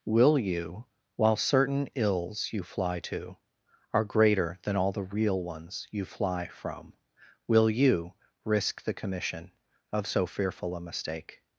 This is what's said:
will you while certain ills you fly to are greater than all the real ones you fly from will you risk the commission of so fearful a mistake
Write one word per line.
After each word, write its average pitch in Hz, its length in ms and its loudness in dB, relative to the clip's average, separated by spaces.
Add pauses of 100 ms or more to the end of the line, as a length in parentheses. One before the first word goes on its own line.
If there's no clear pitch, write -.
will 123 340 6
you 90 460 -4 (300)
while 110 200 4
certain 135 580 0
ills 101 580 -2
you 101 120 -4
fly 90 380 -4
to 92 360 -8 (560)
are 110 100 2
greater 101 600 4
than 101 120 -2
all 95 160 2
the 98 120 -4
real 98 400 0
ones 85 480 -10
you 101 140 -4
fly 90 420 -2
from 80 480 -10 (560)
will 110 180 8
you 107 460 2 (300)
risk 107 400 0
the 104 100 -2
commission 90 560 -6 (420)
of 104 140 -2
so 98 180 0
fearful 90 520 -4
a 87 40 -8
mistake 82 600 -10 (160)